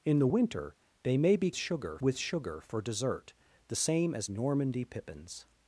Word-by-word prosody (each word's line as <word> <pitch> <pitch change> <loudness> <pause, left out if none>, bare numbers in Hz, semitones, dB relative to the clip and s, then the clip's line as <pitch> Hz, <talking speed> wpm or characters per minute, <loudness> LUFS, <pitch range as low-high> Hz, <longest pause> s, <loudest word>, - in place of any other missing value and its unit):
In 150 -1 +4
the 135 - +6
winter, 205 - +1 0.3
they 130 +1 +2
may 175 +8 +7
be 190 -3 +1
sugar 170 -3 -3
with 130 0 +2
sugar 165 +4 -3
for 110 - -5
dessert, 120 +3 -3 0.3
the - - -5
same 165 +1 +3
as 105 -2 -3
Normandy 130 +3 0
pippins. 80 -7 -12
135 Hz, 170 wpm, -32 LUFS, 115-165 Hz, 0.3 s, may